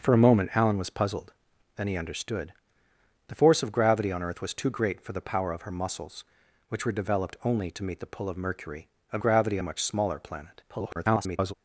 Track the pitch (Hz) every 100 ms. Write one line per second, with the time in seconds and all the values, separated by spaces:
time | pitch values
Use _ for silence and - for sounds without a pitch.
0 | - 117 120 110 95 113 113 101 90 -
1 | 101 98 - _ _ _ _ - 101 90
2 | 82 78 - 107 78 _ _ _ _ _
3 | _ _ - - 151 160 113 110 113 107
4 | 101 90 87 87 95 - 139 113 110 87
5 | - 92 - 98 92 82 - 90 90 -
6 | 80 - - _ _ _ _ 110 120 104
7 | 98 101 92 - 120 120 87 - 95 85
8 | - - 98 90 92 90 - 76 - _
9 | _ 110 113 110 107 98 85 - - 104
10 | 101 76 - 76 80 - _ - 95 85
11 | 98 110 95 87 95 98